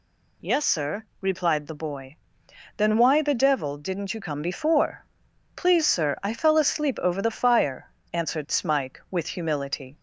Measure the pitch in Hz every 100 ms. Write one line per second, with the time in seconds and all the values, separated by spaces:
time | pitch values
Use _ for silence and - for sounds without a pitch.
0 | _ _ _ _ 165 269 - - 143 202
1 | - _ 190 180 175 151 147 147 156 139
2 | 131 147 _ _ _ - - - 214 220
3 | 247 302 294 240 269 262 151 147 147 190
4 | 202 220 175 143 165 - 302 320 156 -
5 | _ _ _ _ _ - 359 349 294 -
6 | 151 - 202 226 311 311 285 - 294 214
7 | 185 180 220 - 247 240 147 131 - _
8 | _ 170 160 160 143 - 180 151 131 -
9 | _ 185 - - 165 147 139 - 131 139